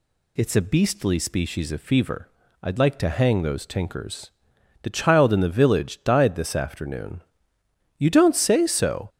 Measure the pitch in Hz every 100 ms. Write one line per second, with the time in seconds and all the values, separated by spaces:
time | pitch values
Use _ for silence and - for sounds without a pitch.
0 | _ _ _ - 117 113 92 160 196 -
1 | 101 87 - 95 85 - 76 76 - 131
2 | 98 - - _ _ _ 87 98 143 -
3 | 85 101 131 104 78 69 - 98 87 -
4 | - - - _ _ _ _ _ 110 -
5 | - 165 131 101 90 95 139 92 71 -
6 | - 127 127 82 78 - 65 - 71 65
7 | 50 90 _ _ _ _ _ _ _ _
8 | 151 294 339 - - 240 339 - 82 50
9 | -